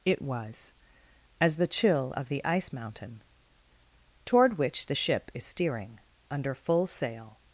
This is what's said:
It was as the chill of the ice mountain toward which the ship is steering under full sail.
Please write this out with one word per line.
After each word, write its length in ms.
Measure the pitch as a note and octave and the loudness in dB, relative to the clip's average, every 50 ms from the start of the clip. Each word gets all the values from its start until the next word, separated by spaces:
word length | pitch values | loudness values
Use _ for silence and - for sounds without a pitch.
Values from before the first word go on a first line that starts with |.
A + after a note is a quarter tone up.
| _ | _
It 180 | F#3 F#3 - | 2 0 0
was 520 | - C#3 B2+ A#2 A2 A2 A#2 - - - _ _ - _ - - - - - _ _ _ _ _ | -2 -4 -4 -4 -6 -8 -10 -10 -12 -12 _ _ -20 _ -20 -20 -20 -20 -20 _ _ _ _ _
as 180 | E3 E3+ D3+ | 2 2 4
the 100 | D#3+ F3 | 2 0
chill 440 | D#3+ - - - G#3+ E3 C#3 C3 C3 - | 0 2 4 4 4 4 4 0 -2 -4
of 160 | - C3+ - | -6 -4 -4
the 140 | C#3+ C#3 - | -6 -2 0
ice 260 | - E3+ F#3+ - - | 0 0 0 0 -2
mountain 520 | - B2+ A2+ A2 G#2+ - G#2 A2 A#2 G#2+ - _ _ _ _ _ _ _ _ _ _ _ _ _ _ _ _ _ _ _ _ | -6 -8 -10 -10 -10 -12 -14 -14 -14 -18 -20 _ _ _ _ _ _ _ _ _ _ _ _ _ _ _ _ _ _ _ _
toward 320 | - A#3+ A#3+ B3+ C4 A3 | 4 6 6 6 6 4
which 300 | D#3 C#3 A#2+ - - - | 2 0 0 0 -4 -2
the 80 | - D3 | -2 -2
ship 380 | - - - C#3 G2+ - - - | 0 2 0 0 0 -2 -8 -10
is 120 | B2 - | -6 -6
steering 540 | - - - F3 D#3+ B2+ A2+ F#2+ A2 A2+ - - _ _ _ _ _ | -4 -2 0 -2 -2 -2 -4 -8 -12 -16 -20 -20 _ _ _ _ _
under 240 | C#3+ C#3+ B2+ C#3 C3 | -6 -4 -4 -4 -6
full 320 | - _ - E3 E3+ F#3 | -6 _ 0 2 2 2
sail. 520 | F3+ - - D3 A#2+ A2+ A2+ A2+ A2 G#2+ _ _ _ | 0 -2 -4 -4 -4 -4 -8 -16 -18 -20 _ _ _